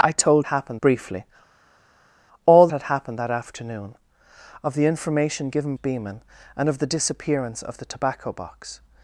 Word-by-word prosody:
I 155 - +5
told 150 -2 +4
happened, 135 -5 -4
briefly, 115 -9 0 1.2
all 170 +1 +10
had 145 -2 -5
happened 130 -4 -4
that 120 0 -4
afternoon 115 -3 -8 0.7
of 150 -3 -3
the 150 +1 +2
information 150 -3 -2
given 145 -2 -3
Beeman 120 -5 -7 0.3
and 140 +2 -2
of 145 -3 -1
the 150 - -1
disappearance 140 -6 -2
of - - -12
the - - -14
tobacco - - -5
box. - - -14
140 Hz, 145 wpm, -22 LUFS, 120-150 Hz, 1.2 s, all